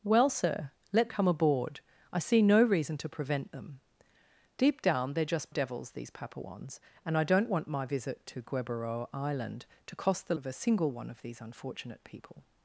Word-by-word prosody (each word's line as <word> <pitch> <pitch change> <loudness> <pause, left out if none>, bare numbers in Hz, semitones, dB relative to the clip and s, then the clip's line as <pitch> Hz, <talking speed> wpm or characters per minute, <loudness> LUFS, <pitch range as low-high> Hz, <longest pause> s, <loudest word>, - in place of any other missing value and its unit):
"Well, 225 +6 +6
sir, 160 - -1 0.2
let 230 +3 +4
come 200 -3 0
aboard. 150 -4 +2 0.3
I 180 - -1
see 225 +6 +5
no 210 +2 +8
reason 165 - +2
to 155 - -6
prevent 145 -2 -4
them. 145 -8 -13 0.8
Deep 285 +3 +3
down 130 +2 +1
they're 165 -1 +1
just 155 -1 -3
devils, 130 -4 -4
these - - -10
Papuans, 135 +1 -11 0.3
and 160 -1 -1
I 155 - +4
don't 190 +8 +4
want 180 -6 -1
my 140 -3 -3
visit 135 -2 -5
to 125 - -10
Gueboroa 120 -2 -4
Island 135 -5 -5 0.2
to - - -11
cost 190 -1 -1
the 170 - +1
of 140 -3 -12
a 130 - -4
single 200 - +1
one 120 -1 -9
of 120 - -16
these 120 -1 -11
unfortunate 115 +1 -11
people!" - - -18
150 Hz, 185 wpm, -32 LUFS, 130-190 Hz, 0.8 s, no